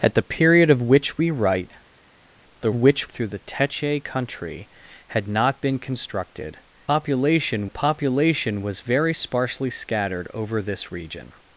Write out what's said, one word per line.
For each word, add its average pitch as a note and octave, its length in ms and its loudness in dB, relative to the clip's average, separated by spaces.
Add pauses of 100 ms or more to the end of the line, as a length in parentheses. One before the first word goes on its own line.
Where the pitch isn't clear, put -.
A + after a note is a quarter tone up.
At A2+ 120 2
the A#2 80 4
period E3 480 4
of B2+ 100 4
which B2+ 360 4
we E3+ 120 2
write, F#2+ 400 0 (920)
the A2+ 140 2
which C3 360 4
through A#2 180 -6
the G2 140 -8
Teche D3 640 -4
country F2 640 -8 (400)
had G#2 180 -2
not A2+ 340 0
been C3+ 180 0
constructed, - 800 -8 (300)
population C#3+ 800 0
the - 180 -6
population C#3+ 800 0
was G2+ 180 -4
very D3 320 0
sparsely B2+ 600 -2
scattered F#2+ 640 -4
over A2 260 -2
this G2 300 -6
region. D2+ 420 -10 (240)